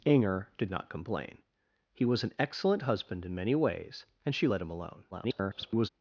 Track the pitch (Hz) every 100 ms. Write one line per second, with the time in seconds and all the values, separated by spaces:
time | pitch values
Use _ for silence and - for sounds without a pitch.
0 | - 143 104 92 95 - 104 92 - 80
1 | 82 85 - - _ _ _ _ _ -
2 | 120 123 117 - 147 - 190 208 131 104
3 | - 92 90 90 98 147 135 82 82 -
4 | - _ 147 139 151 98 82 85 82 104
5 | - 92 117 - 98 - - 113 110 _